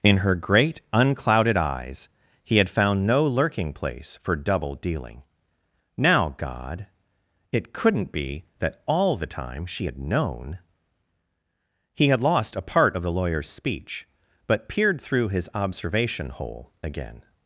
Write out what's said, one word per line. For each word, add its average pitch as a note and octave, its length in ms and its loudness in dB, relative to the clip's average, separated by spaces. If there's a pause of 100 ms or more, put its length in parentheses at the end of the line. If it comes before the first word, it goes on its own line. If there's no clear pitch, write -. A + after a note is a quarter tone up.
In G#2 140 8
her F#2+ 160 4
great, G#2+ 480 4 (100)
unclouded A2+ 640 4
eyes C2+ 520 -4 (340)
he A2+ 140 2
had G2 120 6
found G2+ 360 2
no B2+ 180 4
lurking B2+ 480 0
place C2 500 -8
for F2+ 140 0
double D2 400 -2
dealing. C2 460 -8 (760)
Now B2+ 420 2
God! C2+ 500 -8 (640)
It - 200 -4
couldn't F3+ 400 0
be D2 340 -6 (140)
that - 280 -4
all E3+ 280 0
the E2 120 -6
time C2+ 400 -8
she - 180 -6
had C2+ 160 -6
KNOWN! D2+ 600 -4 (1400)
He D3 140 4
had B2+ 140 4
lost C#3 320 0
a F#2+ 80 -4
part C#3 340 2
of F2+ 60 -2
the F2 100 -2
lawyer's E2+ 380 0
speech, - 580 -8 (400)
but - 220 0
peered G3+ 320 0
through A#2+ 280 0
his F#2 260 -2
observation G2 760 -2
hole A#1 420 -10 (120)
again. C2+ 400 -8 (240)